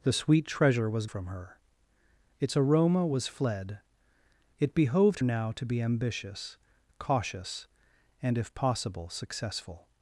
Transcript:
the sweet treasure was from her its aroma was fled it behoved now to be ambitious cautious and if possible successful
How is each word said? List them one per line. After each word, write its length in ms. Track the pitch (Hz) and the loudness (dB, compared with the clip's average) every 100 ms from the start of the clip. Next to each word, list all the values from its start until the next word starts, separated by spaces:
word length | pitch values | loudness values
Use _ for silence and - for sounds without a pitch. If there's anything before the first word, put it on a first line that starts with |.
the 100 | 135 | 0
sweet 340 | - - 156 151 | 0 4 4 4
treasure 420 | - 147 120 110 | 2 4 4 0
was 160 | 110 | -2
from 220 | 110 101 90 | -4 -8 -8
her 320 | 92 92 - _ _ _ _ _ _ _ _ | -10 -12 -20 _ _ _ _ _ _ _ _
its 180 | 135 151 | -2 2
aroma 500 | 139 156 170 180 175 | 4 6 6 4 2
was 200 | 135 - | -2 -4
fled 540 | - 131 101 95 104 _ _ _ _ _ _ _ _ | -2 -2 -2 -8 -12 _ _ _ _ _ _ _ _
it 160 | 143 | 0
behoved 460 | - 139 165 208 190 | 2 2 6 4 4
now 300 | 127 117 110 | 0 0 -4
to 120 | 113 | -6
be 160 | 117 120 | -4 -2
ambitious 760 | 117 117 120 - 98 101 - - _ _ _ _ | 0 0 -2 -4 -10 -12 -14 -18 _ _ _ _
cautious 680 | - 131 - - 95 - - _ _ _ _ _ | -2 0 -2 -10 -12 -14 -14 _ _ _ _ _
and 140 | 127 120 | -2 -2
if 180 | 107 | -4
possible 540 | - 131 117 110 90 87 | -2 -2 0 -6 -8 -10
successful 800 | - - - 110 - - 82 _ _ | -12 -10 -8 -8 -8 -12 -18 _ _